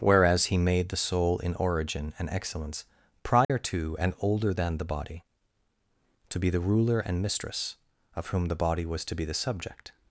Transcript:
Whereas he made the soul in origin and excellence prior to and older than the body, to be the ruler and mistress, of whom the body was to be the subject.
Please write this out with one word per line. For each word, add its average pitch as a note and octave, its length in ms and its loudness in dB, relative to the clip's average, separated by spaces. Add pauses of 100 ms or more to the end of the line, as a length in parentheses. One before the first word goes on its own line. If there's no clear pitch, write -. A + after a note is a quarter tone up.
Whereas F#2 440 6
he F#2+ 120 0
made F2+ 320 2
the F#2 80 -6
soul F2 400 0
in F2 180 -2
origin D#2 600 -2
and E2+ 140 -4
excellence D#2 540 -6 (360)
prior B2+ 380 2
to D#2+ 400 -4
and F2+ 200 2
older G#2 320 0
than E2+ 280 -2
the E2 120 -6
body, D#2 340 -8 (1040)
to - 100 -4
be F2+ 100 2
the F2 100 2
ruler A2 420 2
and F2+ 200 -2
mistress, - 540 -6 (400)
of E2+ 120 -6
whom F2 200 0
the E2 80 0
body E2 300 0
was E2 200 -4
to - 100 -6
be E2 100 -2
the D#2 100 -6
subject. - 560 -6 (180)